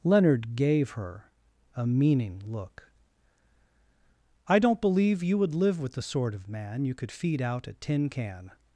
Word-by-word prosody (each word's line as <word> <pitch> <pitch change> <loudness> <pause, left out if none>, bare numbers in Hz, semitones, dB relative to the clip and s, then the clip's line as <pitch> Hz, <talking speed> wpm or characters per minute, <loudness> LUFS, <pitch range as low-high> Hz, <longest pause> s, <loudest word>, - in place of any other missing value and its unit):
Leonard 155 - +5
gave 140 0 +2
her 100 -1 -11 0.4
a 120 - -4
meaning 125 -6 +2
look. 105 -4 -11 1.6
"I 200 +3 +7
don't 230 -2 +3
believe 200 0 +3
you 190 +4 +2
would 195 -6 +1
live 190 +1 +2
with 130 -3 -6
the 130 - -6
sort 125 -4 -3
of 100 -1 -13
man 110 +5 -6
you 130 -2 -2
could 125 - -9
feed 160 -6 -3
out 125 +2 -4
a - - -11
tin 145 -1 -2
can." 100 -8 -9
135 Hz, 165 wpm, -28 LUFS, 115-170 Hz, 1.6 s, I